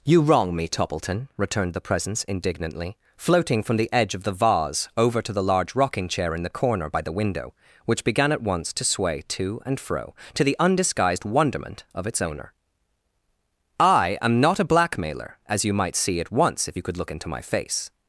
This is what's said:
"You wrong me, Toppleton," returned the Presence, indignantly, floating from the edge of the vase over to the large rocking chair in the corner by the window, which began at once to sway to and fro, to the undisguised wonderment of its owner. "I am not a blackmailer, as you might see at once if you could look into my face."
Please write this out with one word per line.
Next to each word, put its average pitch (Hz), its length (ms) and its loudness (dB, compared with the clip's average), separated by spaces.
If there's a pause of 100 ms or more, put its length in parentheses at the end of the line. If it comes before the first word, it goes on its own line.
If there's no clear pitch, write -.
"You 160 200 6
wrong 120 320 4
me, 82 120 -2
Toppleton," 90 600 -4 (100)
returned 95 380 -2
the 90 120 -8
Presence, 98 360 -2
indignantly, 87 760 -4 (200)
floating 165 440 2
from 113 160 0
the 110 160 0
edge 113 220 0
of 92 80 -8
the 104 80 -2
vase 90 680 0
over 117 240 2
to - 100 -8
the 98 120 -2
large 92 320 0
rocking 127 320 0
chair 85 260 -2
in 85 80 -4
the 87 80 -4
corner 101 400 -2
by 80 140 -2
the 101 80 -6
window, 87 420 -4 (320)
which - 180 0
began 139 280 2
at 147 100 -2
once 92 320 -2
to - 100 -6
sway 82 440 0
to 98 360 -6
and 131 160 -4
fro, - 360 -6 (180)
to - 100 0
the 139 160 2
undisguised 170 640 2
wonderment 110 600 0 (100)
of 92 140 -6
its - 120 -2
owner. 78 340 -4 (1300)
"I 139 440 4
am 117 180 4
not 165 180 4
a 202 60 2
blackmailer, 92 800 0
as 104 180 0
you 104 100 2
might 98 220 2
see 87 240 0
at 82 120 -6
once 127 360 0
if - 120 -6
you 90 40 -4
could 87 140 -4
look 87 160 -6
into - 160 -8
my 67 140 -6
face." - 500 -4 (160)